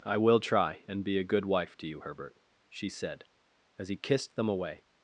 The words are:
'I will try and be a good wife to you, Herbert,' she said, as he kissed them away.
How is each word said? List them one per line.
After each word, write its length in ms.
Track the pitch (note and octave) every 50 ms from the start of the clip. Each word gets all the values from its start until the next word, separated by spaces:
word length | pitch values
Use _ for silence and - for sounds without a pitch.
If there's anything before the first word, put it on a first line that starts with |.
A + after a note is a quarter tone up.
| -
'I 140 | G#2 G2+
will 220 | G#2 A2 A2+ A#2 A2+
try 400 | A2 - A2+ G#2 F2+ D#2 - - -
and 160 | - G2 G2+ F#2+
be 140 | G2+ G2
a 60 | F#2+ F#2
good 220 | F#2 G#2+ G#2 G2
wife 320 | G2 F#2+ F2+ F2 - -
to 100 | - -
you, 140 | D#2 D#2 C#2+
Herbert,' 380 | - C#2+ D2 C#2+ C#2+ - _ _ _ _ _ _ _ _
she 180 | - - G2+
said, 380 | G2 - - - E2 D2 - - _ _ _ _ _ _ _ _ _ _
as 120 | - G2 F#2
he 60 | G2+
kissed 400 | - - - C#3 C3 - - _
them 120 | - A2+
away. 340 | G#2+ G2+ F#2 F2+ D#2+ D#2 - _ _ _ _